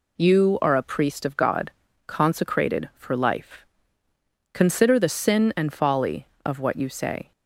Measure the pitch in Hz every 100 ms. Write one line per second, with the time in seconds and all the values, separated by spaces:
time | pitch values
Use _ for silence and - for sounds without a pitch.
0 | _ - 175 190 190 196 156 135 - -
1 | 143 - 139 - 127 82 - _ _ _
2 | - - 156 - 175 - - 82 78 _
3 | - 127 123 - - - _ _ _ _
4 | _ _ _ _ _ - 180 - 226 254
5 | 170 - - 214 220 180 151 - 147 135
6 | 107 78 - _ - 135 131 - 135 -
7 | - - - _